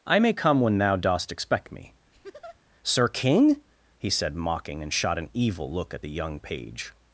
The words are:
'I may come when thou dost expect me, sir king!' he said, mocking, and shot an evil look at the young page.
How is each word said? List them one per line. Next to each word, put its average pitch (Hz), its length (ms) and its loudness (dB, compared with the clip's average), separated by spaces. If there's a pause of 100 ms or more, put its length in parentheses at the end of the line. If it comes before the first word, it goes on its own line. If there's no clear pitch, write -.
'I 170 140 4
may 226 140 4
come 147 280 4
when 107 160 4
thou 98 180 4
dost 90 360 -2
expect - 400 -4
me, - 220 -18 (880)
sir 123 260 2
king!' 269 520 4 (380)
he 101 120 -4
said, 76 240 -2
mocking, 80 480 -4
and 76 100 -8
shot 85 260 -2
an 82 140 -8
evil 87 400 -2
look 87 220 -6
at - 100 -10
the 76 80 -10
young 78 300 -6
page. 58 540 -12 (200)